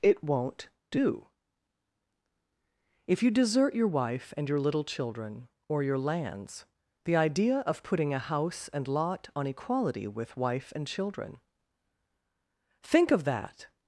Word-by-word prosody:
It 410 -3 +6
won't 135 -4 -2 0.2
do. - - +1 1.8
If 180 +5 +2
you 250 - +8
desert 255 +3 +4
your 230 -2 +3
wife 130 - -2
and 145 -1 -3
your 145 0 +2
little 150 +1 +1
children, 115 -4 -7 0.2
or 150 -1 0
your 135 -1 +1
lands 135 - -4 0.4
the 170 0 +3
idea 195 - +3
of 270 - -3
putting 160 -7 0
a 130 -2 -3
house 160 +2 -2
and 140 -2 -4
lot 160 +7 -1
on 145 -1 -1
equality 235 - -2
with 115 +4 -8
wife 125 +1 -2
and 150 -2 -6
children. 195 +6 -5 1.4
Think 330 +1 +5
of 235 - +5
that! 130 -8 -4
150 Hz, 140 wpm, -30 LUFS, 135-195 Hz, 1.8 s, you